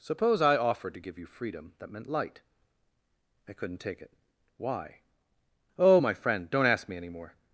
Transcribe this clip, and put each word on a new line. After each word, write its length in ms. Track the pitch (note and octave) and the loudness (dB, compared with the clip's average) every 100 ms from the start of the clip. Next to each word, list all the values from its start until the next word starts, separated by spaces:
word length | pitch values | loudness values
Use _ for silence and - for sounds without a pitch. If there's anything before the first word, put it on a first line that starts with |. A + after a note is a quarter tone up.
"Suppose 380 | - D#3 A#3 G#3+ | -8 -2 2 4
I 160 | D3+ C#3 | 4 4
offered 380 | A#2+ A#2 F#2+ | 2 -2 -6
to 40 | F2 | -10
give 200 | F2+ E2+ | -12 -12
you 80 | E2 | -16
freedom 460 | - A#2 D#2+ E2 _ | -8 -8 -8 -14 _
that 140 | F#2 | -14
meant 160 | G#2+ A#2 | -14 -6
light?" 340 | D3+ - - _ _ _ _ _ _ _ _ _ _ - | -6 -6 -12 _ _ _ _ _ _ _ _ _ _ -20
"I 60 | |
couldn't 240 | G2 F#2+ F2+ | -10 -10 -8
take 240 | G#2 F2+ | -10 -10
it." 100 | - _ _ _ _ _ | -16 _ _ _ _ _
"Why?" 440 | A#2 A2+ D#2+ - _ _ _ _ _ _ _ - | -6 -6 -10 -18 _ _ _ _ _ _ _ 4
"Oh, 240 | F#3 F#3 | 6 8
my 140 | B2+ | 6
friend, 360 | F#2+ B2 G#2 E2+ | 0 -2 -2 -2
don't 160 | C#3 B2+ | 2 4
ask 220 | A2 - | 2 -2
me 80 | F2+ | -10
any 140 | F2 | -10
more." 260 | E2+ E2+ _ _ | -12 -16 _ _